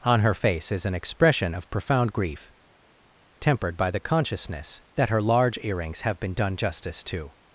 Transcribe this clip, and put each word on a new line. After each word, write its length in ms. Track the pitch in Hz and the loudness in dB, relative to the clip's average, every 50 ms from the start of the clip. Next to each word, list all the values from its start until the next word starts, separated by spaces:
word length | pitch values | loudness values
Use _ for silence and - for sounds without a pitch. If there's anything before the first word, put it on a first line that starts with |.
| - | 4
On 180 | 123 123 113 | 4 4 6
her 120 | 104 113 95 | 4 4 2
face 380 | - - 110 90 80 - - | 4 2 0 0 0 -2 -2
is 160 | 107 92 - | -4 -2 -2
an 80 | 101 92 | -2 -2
expression 580 | 87 - - - - 165 160 139 - 98 87 82 | -2 -4 -6 2 4 4 4 4 4 0 -2 -4
of 160 | 87 - _ | -6 -10 _
profound 420 | - 107 - - 139 127 120 113 | -6 -6 0 0 2 2 2 0
grief, 400 | - 113 98 82 73 - - - _ _ _ _ _ _ _ _ _ _ _ _ _ _ _ _ _ _ | 0 -2 -2 -2 -4 -10 -16 -20 _ _ _ _ _ _ _ _ _ _ _ _ _ _ _ _ _ _
tempered 380 | - 151 135 - - 87 87 85 | 2 2 2 2 0 -4 0 0
by 120 | 95 92 | 0 0
the 140 | 92 98 _ | 0 -2 _
consciousness 800 | - 160 165 147 - 113 - - - 85 73 - - - - _ _ _ | 0 0 0 2 0 -2 -4 -4 -6 -6 -8 -8 -10 -12 -12 _ _ _
that 120 | - 135 110 | -2 0 2
her 140 | 113 110 | 2 2
large 360 | 104 110 113 120 127 123 110 - | 4 4 4 4 4 2 0 -2
earrings 400 | - 110 95 87 85 80 82 - | -4 -4 -4 -2 -4 -6 -6 -4
have 180 | - 113 104 - | -4 -4 -2 -2
been 140 | - 98 90 | -4 -4 -2
done 240 | - 104 98 95 - | -2 -2 -2 0 -2
justice 440 | - 95 85 - - 87 - - - | -2 -2 -4 -4 -8 -6 -6 -6 -6
to. 280 | - - 87 76 69 - _ _ _ | -6 -6 -6 -8 -10 -16 _ _ _